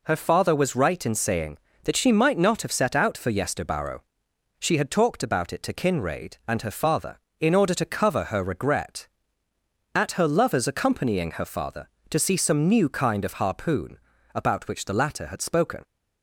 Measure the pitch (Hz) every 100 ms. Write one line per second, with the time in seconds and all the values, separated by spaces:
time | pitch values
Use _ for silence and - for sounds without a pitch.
0 | - 156 - 170 180 147 135 123 147 -
1 | 127 107 - 87 78 73 _ _ - -
2 | 262 208 269 202 185 220 - - 127 139
3 | 190 - 127 101 87 - 85 76 71 64
4 | _ _ _ _ _ _ - 156 143 202
5 | 233 - 117 98 87 87 - - 180 170
6 | 87 67 - - - 113 110 - 151 147
7 | - - _ _ 160 190 196 175 165 -
8 | 214 135 82 104 92 90 131 127 - -
9 | - _ _ _ _ _ _ _ _ 175
10 | 214 - 165 151 254 139 120 - 269 254
11 | 127 98 85 - 90 - 71 73 69 _
12 | _ 156 - 185 - 147 160 233 156 -
13 | 127 104 92 - 98 92 - 131 65 -
14 | _ _ _ - 123 101 - 101 - 101
15 | 143 - 76 98 - 165 165 - - _
16 | _ _